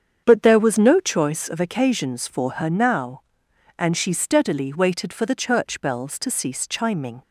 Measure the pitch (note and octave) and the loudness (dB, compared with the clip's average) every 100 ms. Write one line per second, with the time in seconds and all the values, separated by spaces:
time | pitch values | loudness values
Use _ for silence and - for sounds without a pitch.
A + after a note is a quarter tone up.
0 | _ _ - A#3 A#3 A3 A3 A3 G#3+ F#4 | _ _ 4 6 8 6 4 4 6 4
1 | - - D3 D#3+ - D#3+ F3+ - C4 A3 | 2 0 0 -2 -8 -6 -4 0 0 0
2 | C3+ A#2+ - - B2+ - D#3+ F3+ B3 F#3 | -4 -6 -8 -4 -4 -4 -2 0 0 0
3 | B2 C3 _ _ _ _ _ - E3+ E3+ | -6 -14 _ _ _ _ _ -4 -2 -2
4 | - F3 - D4+ - D3 C3+ C#3+ F#3 F3+ | -2 -4 0 0 2 -4 -4 0 0 0
5 | F3+ - A3 C4 - A#3+ - - D3 B2 | -8 -6 -4 -4 0 -2 -2 -6 -4 -4
6 | C#3 - B3+ - C#3 B2+ - - A3+ F#3 | -8 -8 -6 -4 -6 -8 -8 -4 -4 -4
7 | C3 A#2 _ | -6 -12 _